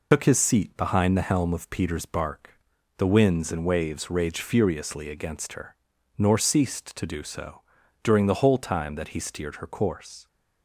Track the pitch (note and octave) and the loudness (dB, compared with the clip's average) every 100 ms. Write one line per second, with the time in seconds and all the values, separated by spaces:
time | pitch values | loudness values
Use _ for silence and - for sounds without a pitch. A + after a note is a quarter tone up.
0 | _ D3 - B2+ - A#2 - - E2+ F#2+ | _ 4 6 2 4 2 0 -4 0 2
1 | F2+ F#2 - F#2 F2 E2+ - - F2+ E2 | 4 2 2 0 0 -4 -6 -4 -2 -2
2 | - E2+ D#2 - - _ _ _ _ - | -4 -4 -4 -8 -20 _ _ _ _ -2
3 | F#2+ G#2+ G#2 E2+ D#2 E2 F2 F2 D#2+ D2 | 4 6 4 2 -2 -4 0 0 0 -6
4 | - F2 E2+ - - A#2 G2+ D2+ D2 D2 | -4 -2 -2 -4 -2 2 2 0 -8 -10
5 | D2+ D2+ E2 D2+ - - - _ _ _ | -10 -8 -10 -8 -12 -12 -16 _ _ _
6 | _ - G#2 G#2+ - D3+ C3+ - - - | _ 0 2 4 2 2 0 -4 -14 -10
7 | E2+ D2+ - - D2 - _ _ _ _ | -8 -8 -10 -12 -12 -16 _ _ _ _
8 | - G#2+ G2+ G2 C3+ B2+ - F2 D2+ D2+ | 2 4 4 4 4 2 -2 -4 -4 -8
9 | D2+ E2+ - - D2 - - - G2 D2 | -8 -8 -8 -10 -12 -10 -14 -4 -4 -4
10 | - - - _ _ _ | -14 -20 -20 _ _ _